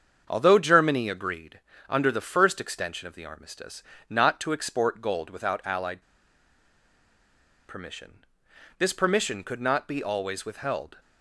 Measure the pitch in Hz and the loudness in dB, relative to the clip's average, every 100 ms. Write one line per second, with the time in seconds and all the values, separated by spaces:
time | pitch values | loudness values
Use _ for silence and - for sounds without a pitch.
0 | _ _ _ 110 160 202 151 170 156 139 | _ _ _ 2 6 6 8 6 6 0
1 | 110 95 92 85 80 - _ - - 135 | -2 -4 -6 -8 -12 -20 _ -20 -4 2
2 | 139 113 - 180 190 - - - 90 87 | 2 0 -2 4 4 2 -10 -6 -8 -8
3 | 87 85 80 78 80 - - - - - | -14 -14 -16 -16 -18 -16 -16 -16 -20 -20
4 | _ 113 131 - - 156 - 127 117 110 | _ 4 4 2 -4 -4 -4 0 0 0
5 | 113 87 76 95 104 92 98 92 90 92 | -4 -2 -4 -4 -4 -2 -4 -4 -4 -8
6 | _ _ _ _ _ _ _ _ _ _ | _ _ _ _ _ _ _ _ _ _
7 | _ _ _ _ _ _ - 101 87 - | _ _ _ _ _ _ -18 -14 -14 -16
8 | - - _ _ _ - - _ 185 - | -18 -20 _ _ _ -20 -20 _ -4 2
9 | 185 202 - 104 - 120 123 143 - 143 | 2 2 0 -6 -8 -4 0 0 -2 -6
10 | 104 104 95 95 - - 139 98 73 - | -2 -2 -2 -6 -8 -8 -6 -6 -8 -20
11 | _ _ | _ _